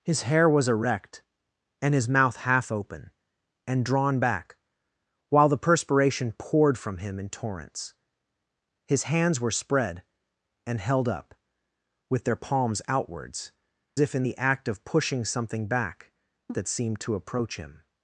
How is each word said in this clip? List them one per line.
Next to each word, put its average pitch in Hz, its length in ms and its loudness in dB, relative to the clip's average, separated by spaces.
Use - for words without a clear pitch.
His 165 200 0
hair 160 260 6
was 147 180 4
erect, 113 540 -2
and 143 140 2
his 123 160 2
mouth 131 280 4
half 127 340 0
open, 98 400 -8
and 127 180 0
drawn 135 320 2
back; 117 400 -2
while 147 180 8
the 139 120 2
perspiration 139 720 2
poured 151 440 2
from 101 220 -8
him 98 220 -6
in 98 100 -8
torrents. - 640 -10
His 139 160 0
hands 165 360 0
were 117 120 0
spread, 101 500 -2
and 120 140 -4
held 127 280 0
up, 90 280 -6
with 127 140 0
their 117 120 0
palms 123 520 -2
outwards, 85 640 -6
if 143 160 2
in 131 100 0
the 123 160 -4
act 131 300 0
of 104 160 -6
pushing 135 400 -2
something 110 420 -4
back 110 460 -6
that 110 200 -6
seemed 113 320 -4
to 110 160 -2
approach 117 400 -6
him. 76 260 -16